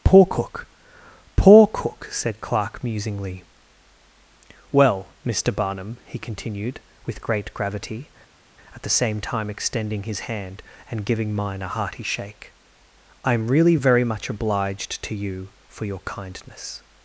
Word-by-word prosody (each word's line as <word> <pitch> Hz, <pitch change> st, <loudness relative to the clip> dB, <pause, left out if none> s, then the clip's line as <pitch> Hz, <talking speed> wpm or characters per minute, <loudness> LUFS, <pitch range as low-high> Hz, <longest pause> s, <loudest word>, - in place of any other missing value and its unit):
"Poor 190 Hz, 0 st, +10 dB
Cook! -, -, -5 dB, 0.7 s
poor 210 Hz, +2 st, +11 dB
Cook!" 215 Hz, -, -6 dB
said -, -, -3 dB
Clark, -, -, -3 dB
musingly. 100 Hz, -5 st, -5 dB, 1.3 s
"Well, 130 Hz, -9 st, +4 dB
Mister -, -, 0 dB
Barnum," 100 Hz, +3 st, -5 dB
he -, -, -10 dB
continued, 110 Hz, +1 st, -7 dB, 0.2 s
with -, -, -7 dB
great 105 Hz, -3 st, -3 dB
gravity, 105 Hz, +5 st, -6 dB, 0.6 s
at -, -, -17 dB
the -, -, +2 dB
same 110 Hz, -4 st, +1 dB
time 110 Hz, 0 st, -4 dB
extending 105 Hz, -1 st, -3 dB
his 105 Hz, -3 st, -5 dB
hand 100 Hz, -3 st, -8 dB, 0.3 s
and 110 Hz, -3 st, -5 dB
giving 110 Hz, -1 st, -2 dB
mine 100 Hz, -2 st, -4 dB
a 95 Hz, -, -6 dB
hearty -, -, -5 dB
shake, 105 Hz, +1 st, -6 dB, 0.7 s
"I 125 Hz, -, +4 dB
am 115 Hz, -1 st, -1 dB
really 165 Hz, +6 st, +5 dB
very 125 Hz, -4 st, +4 dB
much 110 Hz, -3 st, -4 dB
obliged 100 Hz, -2 st, -3 dB
to 110 Hz, -, -5 dB
you 95 Hz, -1 st, -7 dB, 0.2 s
for 110 Hz, -, -10 dB
your 100 Hz, -3 st, -7 dB
kindness. 95 Hz, -1 st, -11 dB
105 Hz, 135 wpm, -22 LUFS, 100-120 Hz, 1.3 s, poor